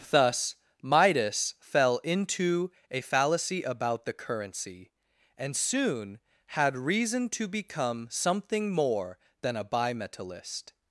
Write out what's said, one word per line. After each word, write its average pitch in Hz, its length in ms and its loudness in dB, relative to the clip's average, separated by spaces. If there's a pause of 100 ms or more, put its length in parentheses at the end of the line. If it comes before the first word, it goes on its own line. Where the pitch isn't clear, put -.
Thus 127 460 4 (260)
Midas 139 760 4
fell 127 400 4
into 180 720 0 (180)
a 131 120 -4
fallacy 160 600 2
about 120 440 -2
the 117 80 -4
currency; 98 800 -10 (440)
and 135 180 -6
soon 123 640 0 (280)
had 139 280 2
reason 220 540 0
to 220 180 -4
become 127 640 -4
something 208 640 -2
more 113 480 0 (220)
than 123 140 -2
a 107 80 -4
Bimetallist. 107 1080 -4 (180)